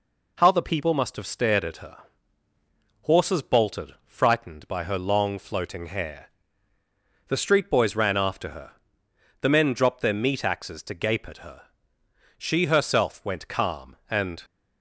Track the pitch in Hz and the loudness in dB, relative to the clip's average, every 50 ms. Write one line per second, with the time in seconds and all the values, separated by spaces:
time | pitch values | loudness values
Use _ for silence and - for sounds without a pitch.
0 | _ _ _ _ _ _ _ - 170 185 185 185 - - 165 151 139 165 160 143 | _ _ _ _ _ _ _ 4 4 4 4 4 -2 0 -4 0 0 0 0 0
1 | 127 - - - 101 - - _ 123 113 107 101 87 82 80 - - - - - | -2 -2 -4 -10 -10 -10 -4 _ 2 2 2 2 0 -2 -10 -10 -18 -18 -18 -20
2 | - _ _ _ _ _ _ _ _ _ _ _ _ _ _ _ _ _ _ _ | -20 _ _ _ _ _ _ _ _ _ _ _ _ _ _ _ _ _ _ _
3 | _ - 156 175 165 - 196 156 - _ - 120 110 101 - - 78 71 - _ | _ 4 4 4 4 2 -2 -4 0 _ 4 4 4 2 -2 -8 -10 -10 -16 _
4 | _ _ _ - 135 120 117 113 - 90 78 78 - _ 98 90 85 87 101 92 | _ _ _ 2 4 4 4 2 -2 -16 -16 -16 -10 _ -6 -6 -4 -2 -4 -2
5 | 92 98 101 104 104 101 101 98 - - 107 95 90 - - 87 85 80 92 101 | 0 2 2 2 2 0 -2 -6 -8 -6 -4 -4 -4 -4 -8 -12 -10 -8 -6 -6
6 | 87 78 73 71 - _ _ _ _ _ _ _ _ _ _ _ _ _ _ _ | -6 -6 -8 -14 -20 _ _ _ _ _ _ _ _ _ _ _ _ _ _ _
7 | _ _ _ _ _ _ 135 127 - - 202 202 - _ - 123 117 104 - 107 | _ _ _ _ _ _ -4 -4 2 2 2 2 2 _ 2 2 2 2 0 0
8 | 110 101 98 101 98 95 92 - - 82 71 73 71 - - _ _ _ _ _ | 0 2 2 0 0 -2 -4 -6 -12 -12 -12 -14 -16 -18 -20 _ _ _ _ _
9 | _ _ _ _ _ _ _ _ - 131 147 156 156 139 123 - 131 127 - _ | _ _ _ _ _ _ _ _ 0 2 4 4 2 2 2 2 2 2 2 _
10 | - 113 104 104 113 139 139 - - 98 90 - - - 82 78 - - 98 82 | -2 -2 0 0 -2 -2 -2 -2 -4 -4 -4 -4 -8 -14 -14 -14 -12 -12 -8 -4
11 | 104 107 113 110 - - 78 - - 76 67 67 - _ _ _ _ _ _ _ | -2 -2 -2 -2 -4 -12 -20 -18 -18 -18 -18 -20 -20 _ _ _ _ _ _ _
12 | _ _ _ _ _ _ _ _ - - - 170 180 135 160 151 131 - - 117 | _ _ _ _ _ _ _ _ -6 -4 0 0 2 2 2 2 2 2 2 2
13 | 98 80 - - _ 104 92 85 - _ - - 110 92 80 71 64 64 - _ | 2 0 -4 -8 _ -6 -6 -6 -8 _ -4 -2 -2 -2 -4 -6 -12 -20 -20 _
14 | _ _ 113 107 98 92 85 80 - _ _ _ _ _ _ _ | _ _ -2 -2 -2 -2 -6 -10 -14 _ _ _ _ _ _ _